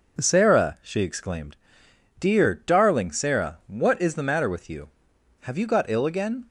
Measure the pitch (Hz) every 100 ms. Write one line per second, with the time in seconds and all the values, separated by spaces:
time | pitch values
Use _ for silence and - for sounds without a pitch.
0 | _ - - 175 214 143 80 - - 110
1 | 92 - - 85 73 - _ _ _ _
2 | _ _ 180 214 131 87 - 175 214 143
3 | 90 - 143 131 80 80 - 101 190 -
4 | 175 156 139 156 123 90 - 76 69 _
5 | _ _ _ _ - 135 226 220 - 110
6 | 147 180 208 254 240